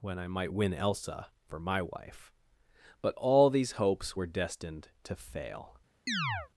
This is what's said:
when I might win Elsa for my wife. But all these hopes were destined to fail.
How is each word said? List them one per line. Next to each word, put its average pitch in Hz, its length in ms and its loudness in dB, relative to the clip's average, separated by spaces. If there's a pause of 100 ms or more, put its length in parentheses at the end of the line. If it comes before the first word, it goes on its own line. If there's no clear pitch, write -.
when 95 160 -6
I 90 100 -6
might 92 260 -2
win 98 220 2
Elsa - 540 -2 (200)
for - 120 -8
my 92 240 0
wife. - 480 -12 (680)
But - 160 0
all 139 320 8
these 131 240 2
hopes 98 440 0
were 92 120 -2
destined 82 640 -6 (160)
to - 120 -6
fail. - 600 -12 (800)